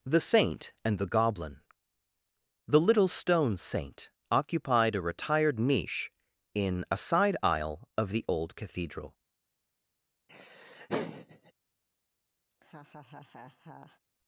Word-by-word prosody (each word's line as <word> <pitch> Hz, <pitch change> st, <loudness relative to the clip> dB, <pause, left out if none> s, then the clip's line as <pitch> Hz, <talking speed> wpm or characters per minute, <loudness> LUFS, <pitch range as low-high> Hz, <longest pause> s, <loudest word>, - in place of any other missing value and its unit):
THE 150 Hz, +5 st, +3 dB
SAINT 220 Hz, +5 st, +3 dB
AND 110 Hz, -2 st, 0 dB
THE 100 Hz, -, -2 dB
GOBLIN 105 Hz, -, -1 dB, 1.1 s
THE 150 Hz, +1 st, +6 dB
little 205 Hz, +2 st, +5 dB
stone 160 Hz, -, +2 dB
Saint 70 Hz, -5 st, -5 dB, 0.2 s
occupied 125 Hz, -7 st, +2 dB
a 100 Hz, -, -2 dB
retired 150 Hz, -, 0 dB
niche 125 Hz, -, 0 dB, 0.5 s
in 95 Hz, -3 st, -2 dB
a -, -, -1 dB
side 195 Hz, +3 st, +3 dB
aisle 75 Hz, 0 st, -1 dB
of 110 Hz, -3 st, -1 dB
the 110 Hz, +3 st, -3 dB
old 80 Hz, +1 st, -3 dB
cathedral. 90 Hz, -6 st, -9 dB
115 Hz, 90 wpm, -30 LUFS, -, 1.1 s, THE